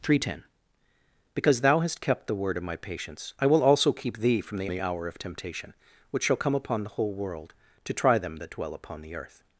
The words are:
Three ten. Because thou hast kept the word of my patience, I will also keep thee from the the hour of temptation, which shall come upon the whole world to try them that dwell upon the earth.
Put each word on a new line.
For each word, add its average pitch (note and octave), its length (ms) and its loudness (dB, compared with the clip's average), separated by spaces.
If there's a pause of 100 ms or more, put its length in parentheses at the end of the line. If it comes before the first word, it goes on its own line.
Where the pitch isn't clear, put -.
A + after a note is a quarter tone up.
Three D3 140 4
ten. G2+ 280 -4 (880)
Because B2 260 4
thou C#3+ 200 6
hast E3+ 200 -6
kept - 240 -2
the A2 100 -2
word F#2+ 220 -2
of F2 60 -6
my E2+ 120 -4
patience, - 640 -12
I - 80 0
will C#3+ 160 6
also C#3 320 6
keep - 240 -6
thee A2+ 240 2
from G#2 160 -8
the F#2+ 140 -4
the F#2 140 -2
hour F2 260 -4
of E2+ 100 -10
temptation, - 560 -10 (380)
which C3 140 -2
shall C3 120 2
come C#3 180 0
upon B2 280 -2
the G#2 80 -8
whole G#2+ 220 -2
world F2+ 400 -6 (320)
to - 80 -6
try A#2+ 260 4
them E2 180 -6
that D#2+ 140 -10
dwell D#2+ 240 -6
upon D2+ 280 -12
the D#2+ 120 -12
earth. - 300 -12 (160)